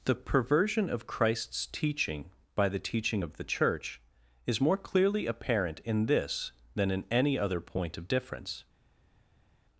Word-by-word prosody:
The 130 - +4
perversion 150 - +2
of 120 -1 -3
Christ's 115 0 0
teaching 90 - -2 0.2
by 100 -1 +4
the 100 0 -3
teaching 110 -2 -1
of 85 -4 -6
the - - -7
Church - - 0 0.5
is 115 - +1
more 155 +8 +5
clearly 195 +1 +2
apparent 105 -8 -1
in 110 -1 +1
this 70 - +1 0.2
than 100 -1 +1
in 95 0 -1
any 135 +3 +4
other 95 -5 0
point 85 0 -5
of 85 - -10
difference. 130 +4 -3
115 Hz, 145 wpm, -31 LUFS, 95-140 Hz, 0.5 s, more